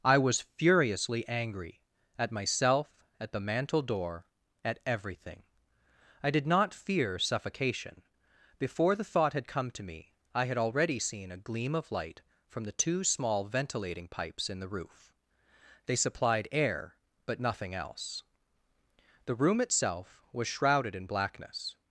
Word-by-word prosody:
I 130 +1 +9
was 130 -3 +4
furiously 120 - +4
angry, 110 -7 -5 0.4
at - - -1
myself, 130 +7 +3 0.3
at 110 0 -9
the 105 - -2
mantel 125 +10 0
door, 90 -8 -4 0.4
at 115 0 -2
everything. 105 -7 -5 0.8
I 145 - +3
did 155 -1 +2
not 185 +4 +5
fear 135 - -1
suffocation; 125 -5 -1 0.6
before 165 +8 +3
the 220 - -4
thought 165 -6 +3
had 140 -4 -3
come 130 0 -2
to 105 - -11
me 80 -4 -14 0.2
I 125 +1 +2
had 130 0 -3
already 140 +6 +2
seen 100 -4 -3
a 90 - -11
gleam 115 +8 -4
of 160 - -3
light - - -5 0.3
from 120 - -8
the 105 - -7
two 170 - +1
small 110 - +2
ventilating 105 -8 -3
pipes - - -4
in 95 - -8
the 95 - -8
roof. 95 -4 -11 0.7
They 125 - 0
supplied 115 -2 +2
air, 145 0 0 0.3
but - - -3
nothing 110 -6 -3
else. 95 - -6 1.0
The 125 - -2
room 175 - +4
itself 90 - +1
was 120 -2 -3
shrouded 140 -7 +3
in 95 0 -8
blackness. 100 0 -4
120 Hz, 150 wpm, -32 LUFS, 100-140 Hz, 1.0 s, I